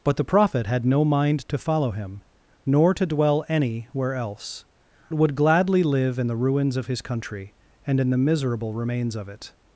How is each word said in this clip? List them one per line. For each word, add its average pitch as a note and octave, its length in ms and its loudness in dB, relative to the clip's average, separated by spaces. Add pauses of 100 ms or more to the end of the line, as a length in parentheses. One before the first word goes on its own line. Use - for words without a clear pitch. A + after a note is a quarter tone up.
But C#3+ 140 2
the D3+ 60 -2
prophet F#3 420 2
had A#2+ 180 -2
no C3+ 220 2
mind D3 360 2
to - 180 -6
follow D#3 320 -2
him, G2 300 -8 (440)
nor D#3 300 4
to F#3+ 100 0
dwell D3+ 420 0
any A#2+ 460 -2
where C3 220 -4
else, A2 500 -10 (480)
would D3+ 220 2
gladly F3 480 4
live C3 340 0
in B2+ 80 0
the A#2 120 -2
ruins C3+ 400 0
of B2+ 100 -4
his B2+ 160 -6
country, G#2 500 -8 (320)
and C3+ 160 0
in B2+ 80 2
the B2+ 80 2
miserable B2+ 560 0
remains A#2+ 420 -4
of G2+ 140 -10
it. - 240 -16 (220)